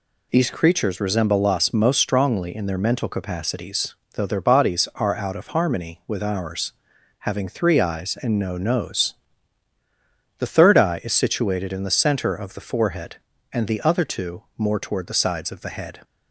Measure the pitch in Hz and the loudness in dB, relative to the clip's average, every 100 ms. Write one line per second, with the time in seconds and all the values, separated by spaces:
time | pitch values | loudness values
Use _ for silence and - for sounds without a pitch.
0 | _ _ _ 123 123 - 160 175 101 90 | _ _ _ 2 2 4 4 4 0 0
1 | 98 107 107 101 101 90 - 110 113 123 | 0 2 4 4 4 2 0 2 2 2
2 | - 127 139 107 90 110 101 92 107 120 | 2 2 2 0 -4 -6 -4 0 0 0
3 | 98 - 92 87 78 87 90 101 - - | -2 -4 -6 -6 -6 -8 -8 -6 -8 -10
4 | _ - 101 101 104 135 120 87 - - | _ -4 -2 0 4 4 4 0 -4 -2
5 | 107 92 101 95 - 165 175 104 82 85 | -2 0 -4 -6 -4 -2 0 -2 -4 -12
6 | - 101 104 101 82 82 - _ _ _ | -6 -4 -2 -2 -4 -6 -10 _ _ _
7 | _ _ - 101 92 - 170 151 87 80 | _ _ -4 -4 -6 0 2 4 2 -2
8 | 90 - 120 104 95 90 101 123 85 98 | -8 -6 -2 0 0 -2 0 -2 -2 -4
9 | - _ _ _ _ _ _ _ _ _ | -4 _ _ _ _ _ _ _ _ _
10 | _ _ _ _ 127 - 180 170 95 85 | _ _ _ _ 0 6 8 8 4 0
11 | 117 - 120 - 104 92 92 95 98 - | -4 -2 0 0 -2 -2 -2 -4 -2 0
12 | 151 139 104 85 101 - - 120 104 87 | 0 0 -2 -4 -8 -10 -6 0 0 0
13 | 82 - _ _ _ 123 107 110 151 175 | -10 -14 _ _ _ -4 -2 2 2 2
14 | 185 - 90 90 _ - 107 107 - 98 | -2 -4 -6 -8 _ -2 0 0 -2 -6
15 | 87 - 92 85 82 92 90 - 85 - | -4 -2 -2 -2 -8 -10 -10 -8 -10 -12
16 | - _ _ | -20 _ _